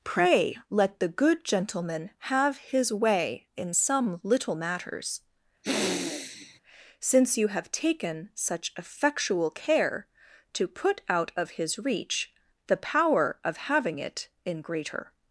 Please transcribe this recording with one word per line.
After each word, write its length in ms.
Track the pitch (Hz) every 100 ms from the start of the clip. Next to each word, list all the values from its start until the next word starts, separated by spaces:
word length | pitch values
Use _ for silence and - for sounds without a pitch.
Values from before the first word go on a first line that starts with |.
Pray 540 | - - 359 269 151 - -
let 340 | 208 196 -
the 80 | 180
good 360 | 170 285 330
gentleman 640 | - 214 214 180 170 160 165 _
have 380 | - 262 285 269
his 340 | - 262 247
way 540 | 208 220 196 139 - _ -
in 160 | 180
some 500 | 170 - 269 240 175
little 340 | 196 247 - 160
matters, 640 | 165 180 - - - - _ _ _ _ - - 190 - - - - - - - _ - - _
since 380 | - 254 247 -
you 100 | 214
have 240 | 196 185
taken 580 | - 320 320 175 160 190 -
such 360 | - 170 - -
effectual 720 | 170 - 294 285 - 180 160
care 580 | - - 311 175 - - _ - - _
to 140 | - 180
put 340 | - 381 - -
out 220 | 180 165 -
of 160 | 165
his 280 | - 165 -
reach 520 | 262 202 - - - _ _ _ -
the 100 | 180
power 600 | - 302 330 214 139 -
of 220 | - 160 -
having 320 | 294 220 147
it 320 | 131 - - _ -
in 160 | 165
greater." 500 | 143 165 151 - - _ _